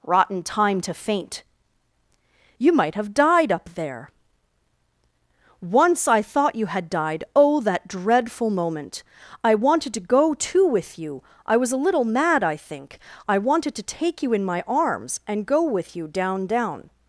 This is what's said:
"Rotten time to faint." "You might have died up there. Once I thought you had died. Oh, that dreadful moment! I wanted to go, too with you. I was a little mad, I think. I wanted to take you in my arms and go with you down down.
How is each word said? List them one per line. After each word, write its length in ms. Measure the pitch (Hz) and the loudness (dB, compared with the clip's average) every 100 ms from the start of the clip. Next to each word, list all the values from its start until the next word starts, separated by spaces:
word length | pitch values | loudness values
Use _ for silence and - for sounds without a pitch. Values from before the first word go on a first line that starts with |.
"Rotten 400 | - 180 - 190 | 2 2 2 -2
time 380 | 165 214 208 190 | -6 0 0 0
to 120 | 180 | -4
faint." 500 | 170 - 208 - - _ _ _ _ _ _ _ _ _ _ _ _ | -8 -4 -4 -6 -16 _ _ _ _ _ _ _ _ _ _ _ _
"You 140 | 269 | 2
might 220 | 320 156 | 4 0
have 180 | 196 208 | -2 -4
died 380 | 208 294 339 294 | 2 4 4 2
up 180 | 170 - | -2 -4
there. 360 | - 156 123 - _ _ _ _ _ _ _ _ _ _ _ _ _ _ _ | -10 -8 -10 -16 _ _ _ _ _ _ _ _ _ _ _ _ _ _ _
Once 460 | 175 226 349 339 - | 0 4 4 2 2
I 140 | 220 | 2
thought 340 | 208 285 285 | 2 0 0
you 120 | 226 208 | 0 -4
had 220 | 196 170 | -4 -4
died. 360 | 175 156 160 - | -4 -2 -4 0
Oh, 240 | 285 285 294 | 4 4 4
that 260 | 208 180 - | 0 -2 -6
dreadful 640 | 190 190 240 233 - 226 | -6 2 2 0 -4 -2
moment! 540 | 190 170 156 139 - _ _ - - | -2 -2 -4 -10 -16 _ _ -20 -4
I 120 | 226 | 2
wanted 380 | 214 254 320 277 | 4 4 2 -2
to 60 | 214 | -10
go, 340 | 175 254 311 | 0 2 2
too 320 | 294 - 359 | 0 -2 2
with 320 | 381 214 - - | 4 2 -4 -12
you. 240 | 156 135 _ _ | -10 -10 _ _
I 120 | - 233 | 0 0
was 160 | 247 | 2
a 40 | 262 | 0
little 280 | 320 349 | 0 0
mad, 380 | 233 233 330 302 | 0 0 2 2
I 120 | 175 | 0
think. 420 | 151 - 147 139 - - - - | -4 -10 -14 -14 -20 -20 -12 -2
I 120 | 196 | 0
wanted 360 | 220 320 294 | 2 0 0
to 80 | - | -8
take 400 | - - 339 320 | -12 -4 -4 -2
you 80 | 262 | -2
in 140 | 214 | 0
my 180 | 190 175 - | 0 -4 -2
arms 520 | 262 311 113 120 - - | 0 0 -2 -8 -10 -6
and 180 | 208 | -6
go 160 | 202 294 | 0 0
with 360 | 330 196 165 175 | 2 -2 -4 -10
you 100 | 156 | -6
down 400 | 185 185 190 190 | -4 -2 -4 -2
down. 420 | 233 220 139 - _ | -2 -2 -8 -16 _